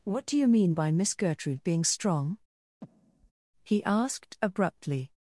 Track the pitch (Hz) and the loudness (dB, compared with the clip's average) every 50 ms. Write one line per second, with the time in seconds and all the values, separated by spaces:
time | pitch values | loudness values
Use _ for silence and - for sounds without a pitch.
0 | _ 208 190 254 - - 294 294 277 240 233 220 196 175 160 165 156 156 156 170 | _ -6 -6 -6 -4 -2 0 2 4 6 6 6 6 4 2 2 0 0 2 0
1 | 196 - - - 214 175 156 - - 151 135 135 _ 180 165 165 165 - - - | 0 -2 -2 -2 -2 -2 -2 -4 -4 -6 -6 -4 _ -2 -2 0 0 -2 -2 -2
2 | - 208 170 147 139 151 196 - _ _ _ _ _ _ _ _ - - _ _ | -2 -2 0 0 -2 -4 -6 -8 _ _ _ _ _ _ _ _ -20 -20 _ _
3 | _ _ _ _ _ _ _ _ _ _ _ _ _ - 214 208 - - 202 214 | _ _ _ _ _ _ _ _ _ _ _ _ _ -2 -2 0 0 0 0 0
4 | 240 269 - - - _ - _ - 202 185 - 190 165 _ _ - 151 143 135 | 0 -2 -6 -10 -14 _ -8 _ -6 -4 -2 -2 -2 -2 _ _ -8 -6 -6 -6
5 | 131 - _ _ _ | -6 -10 _ _ _